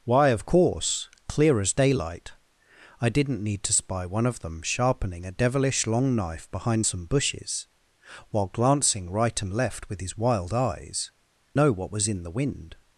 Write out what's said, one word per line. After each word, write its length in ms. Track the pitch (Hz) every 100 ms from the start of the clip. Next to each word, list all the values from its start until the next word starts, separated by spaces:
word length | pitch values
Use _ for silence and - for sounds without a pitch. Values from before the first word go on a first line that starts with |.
"Why, 260 | - 127 143
of 160 | 110
course! 640 | - 175 160 85 - - - - -
Clear 320 | - 156 117
as 140 | 98
daylight. 600 | - 135 127 82 85 - - _ _ _ - - -
I 100 | 117
didn't 340 | 127 143 120
need 200 | 104 101
to 100 | -
spy 320 | - - 92
one 200 | 90 101
of 140 | 120 -
them 220 | 85 82
sharpening 640 | - - 127 127 101 87
a 60 | 92
devilish 540 | 90 123 135 135 -
long 300 | - 113 135
knife 340 | 117 87 82 -
behind 380 | 95 120 113 110
some 200 | 90 85
bushes, 640 | 143 - - - - - _ _ _ - - -
while 180 | 110 98
glancing 640 | - 123 143 - - 87
right 320 | 101 117 -
and 120 | 98
left 360 | 104 123 - -
with 100 | 92
his 180 | 92 -
wild 360 | 117 110 87
eyes, 580 | 113 127 76 69 - - _ _ _ _
know 200 | 139 147
what 200 | 95 90
was 160 | 107 104
in 140 | 98
the 80 | 85
wind. 460 | 98 139 80 82 - _